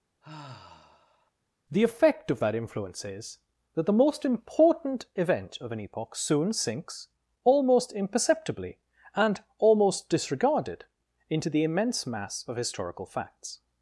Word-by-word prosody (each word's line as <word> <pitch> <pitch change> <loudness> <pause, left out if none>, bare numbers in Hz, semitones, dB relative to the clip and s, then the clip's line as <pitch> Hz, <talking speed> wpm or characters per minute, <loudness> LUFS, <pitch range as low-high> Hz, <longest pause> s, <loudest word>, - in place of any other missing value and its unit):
The 200 - +2
effect 300 +7 +3
of - - 0
that 105 - 0
influence 105 -5 -7
is, 100 +2 -11 0.4
that 165 - -1
the 205 - +2
most 290 +6 +4
important 280 +2 +2
event 170 - -1
of 120 - -11
an 115 -2 -7
epoch 110 +3 -11
soon 155 +7 +1
sinks, 225 - -4 0.4
almost 255 -1 +5
imperceptibly 210 - -1 0.4
and 205 0 +2 0.2
almost 210 -3 +4
disregarded, 165 -3 0 0.4
into 155 +1 -2
the 155 0 +2
immense 200 - 0
mass 110 -5 -7
of 125 - -7
historical 115 -7 -6
facts. 65 -2 -10
195 Hz, 120 wpm, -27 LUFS, -, 0.4 s, almost